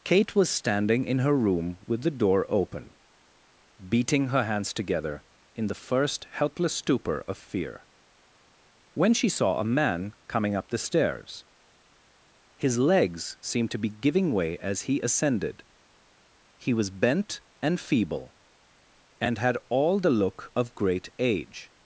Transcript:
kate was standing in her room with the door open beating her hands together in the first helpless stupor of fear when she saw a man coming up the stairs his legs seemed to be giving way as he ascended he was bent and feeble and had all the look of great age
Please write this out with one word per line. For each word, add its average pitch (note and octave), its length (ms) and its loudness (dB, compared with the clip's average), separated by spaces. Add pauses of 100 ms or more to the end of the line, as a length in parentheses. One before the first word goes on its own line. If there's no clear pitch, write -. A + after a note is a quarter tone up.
kate - 320 2
was G3 140 4
standing G#2+ 560 0
in C3 140 0
her C#3+ 160 2
room F2+ 500 2
with A#2 160 -2
the C#3+ 160 -2
door G2 320 4
open F2+ 460 -2 (800)
beating B2 520 0
her C3 140 0
hands G#2 300 -4
together D#2 500 -4 (320)
in A2+ 120 -4
the G2 140 -6
first C3+ 500 -2
helpless D#3 420 -2
stupor F2+ 540 -2
of G2 100 -6
fear C#2+ 480 -8 (1080)
when G3 200 4
she A3+ 160 2
saw F#2+ 300 0
a G#2+ 120 -2
man G#2+ 420 0 (140)
coming G#2 280 0
up F#2+ 140 -2
the A#2 100 -2
stairs F2 680 -2 (1120)
his B2+ 200 0
legs B2 640 2
seemed A#2 300 -2
to A2 80 -6
be G#2+ 100 -2
giving D3 440 0
way E2+ 240 0
as G2 260 -4
he C3+ 180 0
ascended A#2+ 640 -2 (920)
he - 160 -2
was A2 160 0
bent A#2+ 520 0 (200)
and E3+ 180 0
feeble D2+ 540 -2 (880)
and A#2+ 180 -2
had B2 180 2 (140)
all D3+ 300 2
the F3+ 100 2
look G2+ 460 0
of A#2+ 180 -2
great F#2 360 -2 (100)
age G#2+ 520 -2 (140)